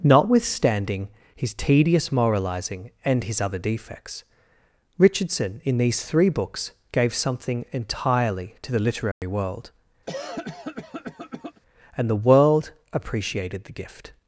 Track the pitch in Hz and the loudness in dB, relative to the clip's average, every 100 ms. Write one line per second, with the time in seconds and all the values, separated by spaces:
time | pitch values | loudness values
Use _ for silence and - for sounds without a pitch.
0 | 147 135 196 240 - - 123 104 101 98 | 8 8 8 2 2 0 0 0 -2 -4
1 | 98 _ _ - 123 - - 143 156 165 | -6 _ _ -8 -8 -4 2 4 6 2
2 | - 131 117 104 95 90 - 92 107 _ | 2 0 2 2 0 -4 -8 -10 -14 _
3 | 143 127 104 110 101 95 104 113 - - | 0 0 -2 -4 -4 -2 -4 -4 -8 -16
4 | - - _ _ _ _ _ _ _ - | -14 -18 _ _ _ _ _ _ _ 4
5 | 190 - 180 - 104 101 139 123 123 117 | 4 4 -4 -2 -4 -4 -2 2 0 0
6 | - 156 190 135 95 - - _ _ - | -2 2 2 2 -4 -8 -12 _ _ 0
7 | 120 - 139 123 - 120 - 127 110 - | 0 0 -4 -4 -6 -6 -6 -8 -6 -4
8 | 135 123 117 92 92 - - 120 110 - | 0 2 2 -2 -8 -14 -4 0 0 0
9 | 110 - 92 101 95 92 - _ _ _ | -6 -6 -6 -4 -4 -6 -14 _ _ _
10 | - 539 - 698 - - - - - - | -12 -10 -10 -10 -12 -12 -14 -14 -14 -14
11 | - - - - 339 _ _ _ - - | -14 -16 -16 -14 -16 _ _ _ -14 -6
12 | 113 107 117 135 151 156 - - _ - | -2 0 6 8 8 4 0 -18 _ -8
13 | - 113 98 104 92 95 - - - - | -6 -6 -4 -6 -6 -8 -10 -14 -14 -16
14 | - _ | -20 _